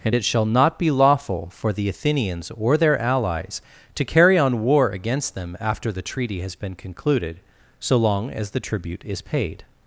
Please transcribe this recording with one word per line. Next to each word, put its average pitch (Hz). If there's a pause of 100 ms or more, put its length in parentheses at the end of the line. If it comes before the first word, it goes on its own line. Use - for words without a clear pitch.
And 113
it 117
shall 110
not 127
be 165
lawful 131
for 110
the 101
Athenians 101
or 120
their 151
allies 110 (340)
to 139
carry 175
on 127
war 127
against 110
them 87
after 107
the 92
treaty 107
has 92
been 95
concluded, 92 (400)
so -
long 110
as 104
the 123
tribute 87
is 101
paid. 95 (220)